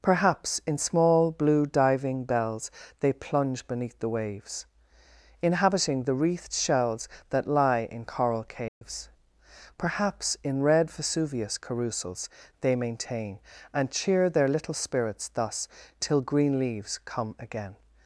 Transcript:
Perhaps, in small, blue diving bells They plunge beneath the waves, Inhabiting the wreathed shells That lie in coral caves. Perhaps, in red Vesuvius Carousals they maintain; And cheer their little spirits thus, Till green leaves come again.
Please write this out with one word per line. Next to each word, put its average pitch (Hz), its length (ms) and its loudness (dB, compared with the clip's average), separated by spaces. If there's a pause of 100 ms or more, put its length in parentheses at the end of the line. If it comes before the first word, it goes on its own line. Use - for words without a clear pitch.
Perhaps, 185 640 2
in 147 140 -2
small, 165 520 4
blue 151 360 2
diving 135 580 2
bells 113 460 -2 (300)
They 139 120 4
plunge 135 540 -2
beneath 123 320 -6
the 113 100 -2
waves, 110 560 -6 (760)
Inhabiting 175 640 2
the 135 100 0
wreathed 170 380 -2
shells 120 540 0 (220)
That 135 160 -2
lie 131 460 2
in 117 140 -12
coral 117 380 -2
caves. - 680 -12 (680)
Perhaps, - 680 -2
in 139 200 0
red 156 260 6
Vesuvius 143 680 -4
Carousals 117 680 -6 (320)
they 131 140 4
maintain; 113 680 -6 (340)
And 139 160 0
cheer 185 360 2
their 156 200 4
little 156 260 -2
spirits - 540 -2
thus, - 400 -4 (320)
Till 147 220 2
green 143 360 2
leaves 117 400 -4
come - 400 -8
again. 104 380 -10 (300)